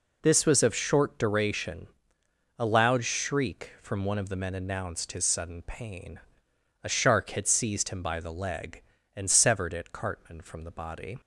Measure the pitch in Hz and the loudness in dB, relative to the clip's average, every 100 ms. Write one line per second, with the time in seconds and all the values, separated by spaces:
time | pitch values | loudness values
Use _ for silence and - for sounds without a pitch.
0 | _ _ 156 160 - 143 120 - - 147 | _ _ 4 6 6 4 4 2 2 2
1 | 143 _ 110 104 107 101 - 87 92 _ | 2 _ 0 2 0 -2 -6 -10 -14 _
2 | _ _ _ _ _ - 117 113 117 127 | _ _ _ _ _ -4 4 6 6 4
3 | 117 - - 143 123 - - - - 101 | 0 -4 -2 -2 -2 -6 -16 -18 -6 -4
4 | 95 104 98 95 95 95 92 95 92 85 | -2 -2 -4 -4 -4 -4 -4 -4 -6 -8
5 | - 92 - - 87 85 - - 117 87 | -8 -2 -2 0 -4 -10 -12 -10 -10 -12
6 | 87 78 - _ _ _ _ _ 107 - | -14 -16 -20 _ _ _ _ _ -4 2
7 | 135 107 - - 101 - 117 101 - 95 | 6 4 2 -4 2 2 2 -2 -2 -2
8 | 85 82 85 82 95 80 - - _ _ | -4 -4 -6 -6 -6 -6 -8 -16 _ _
9 | _ - 95 - 127 104 85 85 - - | _ -8 2 4 6 2 -2 -6 -10 -8
10 | 107 - - 82 - 82 80 - 80 80 | -6 -8 -14 -18 -14 -14 -14 -10 -10 -10
11 | - 127 | -12 -12